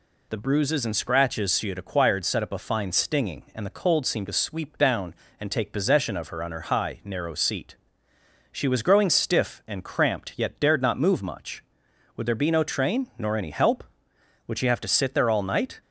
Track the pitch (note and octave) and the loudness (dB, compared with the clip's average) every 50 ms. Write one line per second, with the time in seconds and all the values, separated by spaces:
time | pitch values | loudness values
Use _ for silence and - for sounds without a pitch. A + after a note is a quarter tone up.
0 | _ _ _ _ _ _ A2+ G#2 A2 C3 C#3 D3+ D3+ C3 D#3 C#3+ A#2 A2+ A2 - | _ _ _ _ _ _ -8 -4 0 0 2 2 2 0 0 -2 -2 -2 -2 -2
1 | - - B2 C3+ C#3 B2 - - G#2 F#2+ - - - G2+ F#2 F#2 - - - C#3+ | -2 2 4 4 4 2 2 -2 -2 0 0 -2 -2 -4 -6 -6 -10 0 2 4
2 | C3+ A#2+ G2 G2 F#2+ - - A#2 G#2+ - G2 F#2+ - - A2+ A2 G#2 F#2 E2+ - | 4 4 2 2 -2 -2 -2 -2 -2 -2 -6 -8 -4 -2 -2 -2 0 -2 -2 -2
3 | - - D#3 C#3+ B2 F#2+ D2+ - - - - A2+ G#2+ F#2+ _ - - F#3 E3 D#3 | -2 0 0 0 0 -2 -4 -8 -14 -12 -10 -8 -8 -8 _ -2 0 2 2 2
4 | C3+ - - A2+ G2 G2 F#2+ - - - - E3 D#3+ D#3 _ _ C#3+ C3+ B2 G#2 | 0 -2 -4 -4 -4 -4 -2 -4 -4 -2 -4 -6 -6 -8 _ _ 2 2 4 0
5 | F#2 E2+ - _ - - _ _ G#2+ G2+ - B2+ G#2 - - G#2 G2 A#2 C#3 D3+ | -2 -6 -10 _ -20 -20 _ _ -8 -4 -2 -2 -4 -2 -4 -4 2 2 2 2
6 | - - G#2 F2 D#2 - F2 E2 E2+ E2+ E2 E2 - - B2+ A#2 G2 E2 C2+ - | 2 0 -4 -4 -6 -6 -6 -6 -6 -6 -6 -8 -4 -2 0 0 0 -2 -6 -8
7 | _ G2+ G2 F2+ F2 E2+ D2+ - - - A2+ F2+ - - - _ _ _ _ _ | _ -8 -6 -4 -4 -6 -4 -4 -2 -2 -4 -6 -8 -14 -20 _ _ _ _ _
8 | _ _ _ _ _ _ _ _ _ _ _ - - C3+ B2+ A#2 G#2+ E3+ G3 G#3 | _ _ _ _ _ _ _ _ _ _ _ -2 0 0 0 2 4 4 6 6
9 | G#3 F3 - - - - F3 D#3 - - - - _ - G#2 F#2+ - - - - | 6 4 2 0 0 2 2 2 2 0 -6 -18 _ -8 -8 -8 -8 -6 0 2
10 | D#3+ B2+ G2 D#2+ - - - - A2+ G2 - _ D3 D3 D#3+ C3+ B2+ B2 - - | 2 2 2 -2 -6 -12 -4 -2 -4 -4 0 _ 2 2 4 4 2 0 0 2
11 | C#3+ F#3+ F#3+ A#2 G2 F2 - - - - - - _ _ _ _ _ _ _ _ | 2 2 2 0 -2 -6 -8 -8 -12 -14 -14 -14 _ _ _ _ _ _ _ _
12 | _ _ _ - A#2 A#2 A#2 A2 C#3+ D#3+ E3 D#3+ D3+ D3+ - - C3+ D3 G#3 C4 | _ _ _ -4 -2 -2 0 2 2 2 2 2 2 0 0 0 0 0 0 -2
13 | C4 - _ - G#2 G#2+ G#2+ A2 F#2 D2+ - - C#3 G3+ B3+ - - - _ _ | -4 -6 _ -6 -4 -2 -2 -2 -4 -4 0 2 4 4 2 0 -8 -20 _ _
14 | _ _ _ _ _ _ _ _ _ - A#2 - B2+ B2 A#2+ - - F#2+ - - | _ _ _ _ _ _ _ _ _ -6 -4 -2 0 0 0 0 -2 -2 0 0
15 | C#3 B2+ - D3+ B2+ A#2 A2 G#2+ G2 F#2+ G#2 E3+ C4 - - - _ _ | 0 0 2 2 4 4 4 2 2 0 0 0 -2 -2 -8 -18 _ _